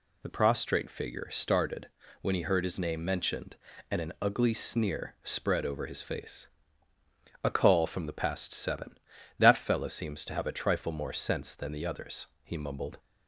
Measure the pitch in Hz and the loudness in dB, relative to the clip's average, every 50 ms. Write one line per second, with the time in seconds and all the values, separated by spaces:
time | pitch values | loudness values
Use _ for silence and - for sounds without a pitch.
0 | _ _ _ _ - 92 - - 107 110 120 - - - 98 - - - - - | _ _ _ _ -12 -10 0 4 4 4 6 4 2 2 2 -2 -2 -4 -8 -6
1 | - 62 - - - - - - - - 101 90 85 - - - - - _ _ | -6 -6 -6 -8 -8 0 2 2 4 4 4 2 2 0 -4 -8 -10 -14 _ _
2 | - - - _ - 98 95 90 82 87 95 92 87 92 - - 90 85 82 80 | -20 -20 -20 _ -2 0 0 0 0 2 0 2 2 0 -2 0 0 -2 -2 -2
3 | 82 87 95 90 - - - - - - - _ _ - - - - _ 104 90 | 0 -2 -2 0 0 -2 -4 -4 -8 -12 -16 _ _ -20 -20 -20 -6 _ -2 -2
4 | 82 78 - _ 98 101 101 - 120 120 113 - - - - 117 113 98 80 - | -2 -4 -6 _ -4 -2 2 2 2 2 4 2 0 0 2 0 0 0 0 -4
5 | - - - _ _ - - - - 101 92 82 73 71 71 69 71 78 73 - | -6 -10 -12 _ _ 0 0 0 2 2 0 2 0 -2 -4 -4 -6 -4 -4 -6
6 | - - - - - - - - - - _ _ _ _ _ _ _ _ _ _ | -4 -4 -6 -6 -6 -8 -8 -8 -10 -12 _ _ _ _ _ _ _ _ _ _
7 | _ _ _ _ _ - _ - - 120 - - - 104 92 85 80 - - 92 | _ _ _ _ _ -20 _ -4 -4 -2 0 6 6 8 8 6 4 0 -2 -6
8 | 82 73 - - - 78 73 - - - - - - - 78 76 - - - _ | -6 -6 -4 -4 -4 -2 0 -2 -2 0 0 -2 0 -2 -4 -4 -8 -14 -14 _
9 | _ _ - - - - _ - 110 117 127 - - - 92 73 69 71 - - | _ _ -20 -20 -20 -20 _ 6 8 8 8 6 2 0 0 0 0 0 -2 -2
10 | 87 78 73 - - - - 87 80 76 73 - - 101 90 - - 82 80 76 | -2 -2 -4 -4 -4 -2 -2 -4 -4 -4 -4 -2 0 0 0 0 -2 -4 -4 -4
11 | 76 67 - - - - 90 76 - - - - - 73 76 73 80 87 - - | -4 -2 -2 -2 0 0 0 -2 -2 -4 -6 -4 -6 -6 -4 -4 -4 -4 -6 -6
12 | - - - - - _ _ _ _ - - 78 73 71 71 69 71 71 - - | -8 -6 -6 -6 -6 _ _ _ _ -6 -6 -4 -4 -6 -4 -4 -6 -8 -8 -12
13 | _ _ _ _ _ | _ _ _ _ _